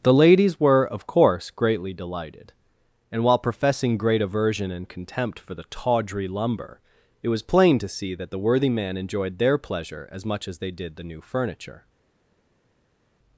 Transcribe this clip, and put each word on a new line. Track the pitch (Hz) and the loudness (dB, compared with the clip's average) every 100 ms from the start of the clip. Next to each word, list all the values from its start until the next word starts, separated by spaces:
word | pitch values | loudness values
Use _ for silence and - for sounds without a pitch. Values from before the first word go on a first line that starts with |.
The | 127 | 6
ladies | 135 160 185 202 160 | 6 8 6 4 2
were, | 147 135 131 | 4 4 2
of | 107 - | -6 -2
course, | 170 139 90 - | 4 4 4 -8
greatly | - 117 110 95 | 0 0 0 -4
delighted; | 92 90 87 78 - - _ _ _ _ _ _ | -8 -8 -8 -10 -14 -20 _ _ _ _ _ _
and | 113 | 0
while | 117 123 | 4 4
professing | 120 - 139 135 127 110 | 2 0 0 2 0 0
great | 113 110 | 2 2
aversion | 101 107 110 104 95 | 0 0 0 -2 -6
and | 90 90 | -6 -10
contempt | - 90 - 120 - | -12 -10 -6 -6 -8
for | - | -14
the | 85 | -14
"tawdry | - - 127 117 104 101 95 | -12 -6 0 0 -2 -6 -6
lumber," | 98 113 110 - - _ _ _ _ | -4 -4 -4 -10 -16 _ _ _ _
it | 117 | -4
was | 110 | -4
plain | - 180 185 127 | 2 4 6 4
to | 101 | -2
see | - 98 | -8 -8
that | 90 90 | -8 -8
the | 95 | -4
worthy | 104 127 135 | 0 2 2
man | 117 95 95 | 0 -4 -6
enjoyed | 95 101 95 92 | -4 -4 -4 0
their | 120 147 | 0 0
pleasure | - 87 82 78 73 | -4 -8 -8 -14 -12
as | 98 | -10
much | 107 104 - | -6 -6 -8
as | 87 | -8
they | 95 | -10
did | 87 87 80 | -8 -10 -10
the | |
new | 85 80 | -14 -14
furniture. | - 127 120 - - - _ _ _ _ _ _ _ _ _ _ _ _ _ _ _ | -6 -4 -4 -6 -16 -18 _ _ _ _ _ _ _ _ _ _ _ _ _ _ _